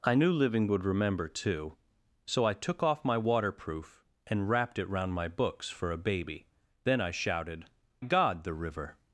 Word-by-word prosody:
I 125 Hz, 0 st, +4 dB
knew 165 Hz, +7 st, +6 dB
Living 125 Hz, -8 st, +3 dB
would 100 Hz, -2 st, +1 dB
remember, 95 Hz, -3 st, +1 dB
too, 80 Hz, -2 st, -3 dB, 0.5 s
so 125 Hz, -, +2 dB
I 110 Hz, -3 st, +3 dB
took 175 Hz, -, -4 dB
off 150 Hz, -3 st, +2 dB
my 120 Hz, -3 st, +3 dB
waterproof 100 Hz, -9 st, -2 dB, 0.2 s
and 100 Hz, -2 st, -1 dB
wrapped 120 Hz, -1 st, +2 dB
it 95 Hz, -, -3 dB
round 95 Hz, -1 st, -2 dB
my 85 Hz, -1 st, -2 dB
books 85 Hz, +1 st, -2 dB
for 85 Hz, -, -4 dB
a 85 Hz, 0 st, -6 dB
baby; 95 Hz, -4 st, -3 dB, 0.4 s
then 130 Hz, 0 st, +4 dB
I 90 Hz, -7 st, -1 dB
shouted, 85 Hz, -2 st, -3 dB, 0.4 s
'GOD! 125 Hz, -, +3 dB
THE 80 Hz, -, -5 dB
RIVER!' 80 Hz, 0 st, -8 dB
100 Hz, 175 wpm, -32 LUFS, 85-120 Hz, 0.5 s, knew